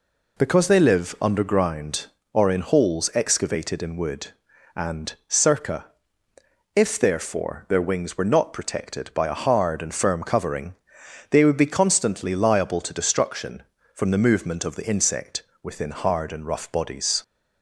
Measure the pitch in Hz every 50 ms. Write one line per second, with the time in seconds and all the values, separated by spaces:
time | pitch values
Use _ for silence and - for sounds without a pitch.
0 | _ _ _ _ _ _ _ _ 143 - - 180 170 - 202 190 170 123 98 90
1 | 87 - - - - 107 104 95 104 95 101 98 92 85 80 76 76 76 73 -
2 | - - _ _ _ _ _ 110 104 95 92 92 90 - - 151 123 92 82 82
3 | - - - 120 113 - - - 104 85 - 82 80 - - 80 87 82 82 85
4 | 85 76 69 69 - - _ _ _ _ _ _ _ _ _ 82 85 85 80 78
5 | 78 - - _ _ _ - - - 156 147 - - - 127 101 - _ _ _
6 | _ _ _ _ _ _ _ _ _ _ _ _ _ _ _ - 220 - - -
7 | - 104 85 80 - - - 82 50 50 - - - _ 98 92 87 85 95 90
8 | 87 85 - - 92 101 139 160 - - - - - - - - - - - 69
9 | 65 - _ 80 80 78 73 - - 135 123 110 92 85 80 78 85 80 - -
10 | - 101 90 85 85 - - 113 - 80 71 71 73 87 92 _ _ _ _ -
11 | - - - - - _ - 147 151 151 143 139 147 143 - - 190 196 - -
12 | - 110 95 - - 92 92 92 104 113 110 101 90 - 90 85 - - - 85
13 | - - - - - - - - - 60 62 - - _ _ _ _ _ _ -
14 | 107 95 95 98 113 123 110 95 - 87 85 85 - 85 76 - - 110 107 95
15 | - - - 62 - _ - - _ _ _ _ - 92 - - 73 73 76 -
16 | - 98 90 80 80 76 - 78 78 78 80 - - - - 82 80 - 73 69
17 | - - - - - _ _ _ _ _ _ _